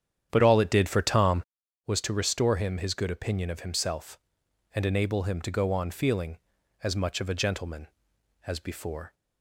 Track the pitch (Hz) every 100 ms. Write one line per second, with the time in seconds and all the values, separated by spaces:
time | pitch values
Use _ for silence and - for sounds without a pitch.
0 | _ _ _ 117 117 110 101 104 95 104
1 | - 113 95 90 - _ _ _ - 101
2 | - 101 98 - 117 98 101 92 95 -
3 | 95 87 - 101 87 85 90 85 92 78
4 | - - _ _ _ _ _ 107 98 98
5 | 101 104 92 87 90 95 95 95 90 -
6 | 139 101 82 82 _ _ _ _ 107 92
7 | 90 - 92 90 101 95 85 78 76 _
8 | _ _ _ _ - 87 - - 87 78
9 | 85 _ _ _